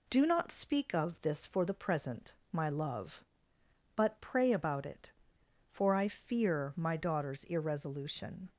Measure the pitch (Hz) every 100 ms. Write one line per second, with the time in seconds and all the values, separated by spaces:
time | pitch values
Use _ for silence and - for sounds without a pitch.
0 | _ 254 311 339 - - - 285 - 170
1 | 160 165 156 151 - 196 175 196 - 165
2 | - 117 - - _ 165 156 147 156 117
3 | 98 - _ _ _ _ _ _ _ -
4 | 214 - - 254 254 202 156 139 147 -
5 | - _ _ _ _ _ _ - 196 196
6 | 208 - - 233 214 151 139 143 165 160
7 | 175 151 143 139 - 170 156 147 147 143
8 | 139 - - - 185